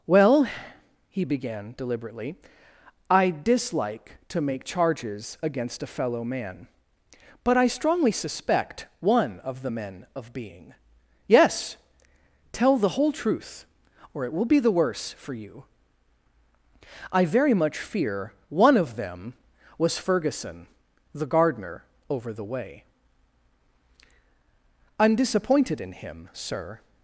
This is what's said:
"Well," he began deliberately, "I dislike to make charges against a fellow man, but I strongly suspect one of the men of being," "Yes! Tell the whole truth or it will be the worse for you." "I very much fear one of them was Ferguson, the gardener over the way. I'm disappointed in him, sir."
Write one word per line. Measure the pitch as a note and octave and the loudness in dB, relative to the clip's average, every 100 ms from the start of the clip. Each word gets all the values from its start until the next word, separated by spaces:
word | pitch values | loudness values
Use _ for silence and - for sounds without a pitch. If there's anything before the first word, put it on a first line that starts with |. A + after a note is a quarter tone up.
| - | 4
"Well," | F#3+ G3+ D4 B3+ - - - _ _ _ | 6 8 6 4 -2 -16 -20 _ _ _
he | G3 | -6
began | D#3 C#3 B2 G#2+ G#2 A#2+ | -2 -4 -4 -8 -10 -8
deliberately, | B2+ A#2 A2+ A2+ A#2 F#3 - _ _ _ - _ _ | -6 -4 -6 -10 -10 -10 -20 _ _ _ -20 _ _
"I | F#3 F#3+ | 4 4
dislike | D#3 F#3 A#3+ - D#3+ G#2+ A2 - - _ | 0 0 2 0 -4 -4 -8 -16 -20 _
to | F3 | -4
make | C#3+ C3 | -2 -4
charges | - F3+ E3 D3+ A2+ G#2 A2 - | -6 0 0 0 -6 -8 -12 -8
against | D#3+ C3 A#2+ - | -6 -4 -6 -8
a | C3+ | -10
fellow | - B2+ A#2 | -4 -4 -4
man, | A#2 C3 G2+ F#2 - _ _ _ _ - - _ | -6 -6 -8 -12 -20 _ _ _ _ -20 -20 _
but | - | 0
I | B3 B3 | 2 2
strongly | - D4+ F4 C4 | 2 0 2 2
suspect | - D3+ - - E3 F#2+ - - _ | 0 -6 -6 0 0 0 -12 -18 _
one | E3+ A#3+ C#3+ F2+ | 2 2 2 -6
of | C3 B2+ | -10 -6
the | C3 | -6
men | A#2 G2+ F#2 - | -6 -6 -12 -14
of | C3+ A#2 | -14 -12
being," | B2+ G#2+ F2 C#2+ - _ _ _ _ - | -12 -12 -16 -20 -20 _ _ _ _ 4
"Yes! | A#3 D4 - - - _ _ _ _ _ _ _ | 6 6 2 -10 -14 _ _ _ _ _ _ _
Tell | - B3+ C4+ | 0 2 4
the | G3 | 2
whole | B3 D4+ | 2 0
truth | - A3 B2 - - - _ _ _ - | 0 -2 -2 -6 -20 -20 _ _ _ -14
or | - | -6
it | B2 | -4
will | D#3+ | -2
be | A#3 D4 | 4 4
the | A3+ | 4
worse | F3 C#3 G#2+ - | 4 2 0 -12
for | - - | -12 -10
you." | A#2+ G#2+ G#2 - _ _ _ _ _ _ _ _ _ _ _ - - - | -10 -10 -16 -20 _ _ _ _ _ _ _ _ _ _ _ -20 -18 -2
"I | F#3 | 2
very | F3+ G#3 D4 | 4 4 4
much | G3+ D#3 - | 4 2 -2
fear | - G#3+ B2 G2 F#2+ _ _ | -6 -2 -2 -2 -8 _ _
one | D3 B3+ B3+ | 4 6 6
of | C3+ | 2
them | A2+ F#2+ F2+ G#2+ - _ _ - - | -4 -8 -8 -14 -16 _ _ -20 -2
was | E3 - | 0 0
Ferguson, | - F#3 D3+ - G2 E2+ F2 _ _ _ _ | 0 0 0 -6 -12 -14 -20 _ _ _ _
the | C#3+ C#3+ | -10 0
gardener | D#3+ E3 A2+ F#2 E2+ _ _ _ | 2 2 0 -10 -12 _ _ _
over | C3+ A2+ | -8 -6
the | A2 | -10
way. | G2+ B2+ G2 C#2+ _ _ _ _ _ _ _ _ _ _ _ _ _ _ _ _ _ _ _ _ _ - | -8 -8 -10 -16 _ _ _ _ _ _ _ _ _ _ _ _ _ _ _ _ _ _ _ _ _ 0
I'm | A3 A3 | 2 4
disappointed | C4 G#3 - C#4+ B3+ C3+ | 2 0 2 2 2 -2
in | F#2 | -8
him, | F#2 F2+ D#2+ E2 | -12 -14 -14 -16
sir." | - - G#2+ E2+ G#2+ _ _ | -14 -8 -8 -8 -16 _ _